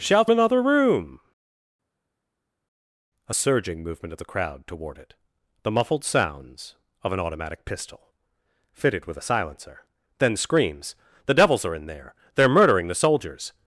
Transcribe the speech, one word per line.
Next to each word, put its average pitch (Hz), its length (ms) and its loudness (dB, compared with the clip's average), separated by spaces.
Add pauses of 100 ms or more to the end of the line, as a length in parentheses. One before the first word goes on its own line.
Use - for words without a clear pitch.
Shouts 220 300 4
another 233 320 4
room! 254 580 0 (2000)
A 110 60 -6
surging 101 500 -2
movement 82 300 -10
of 80 80 -16
the 87 40 -12
crowd 76 440 -8
toward 78 320 -12
it. - 140 -20 (500)
The 110 80 -2
muffled 120 320 -2
sounds 71 720 -4 (260)
of 92 100 -4
an 95 60 -4
automatic 80 460 -8
pistol, - 480 -14 (600)
fitted 101 340 -2
with 80 120 -10
a - 40 -14
silencer! 82 580 -6 (400)
Then 117 160 2
screams: 95 580 -2 (320)
"The 135 80 0
devils 147 320 4
are 85 80 -2
in 78 140 -10
there! 71 260 -16 (220)
They're 135 120 6
murdering 127 380 6
the 87 80 -4
soldiers!" - 580 -2 (260)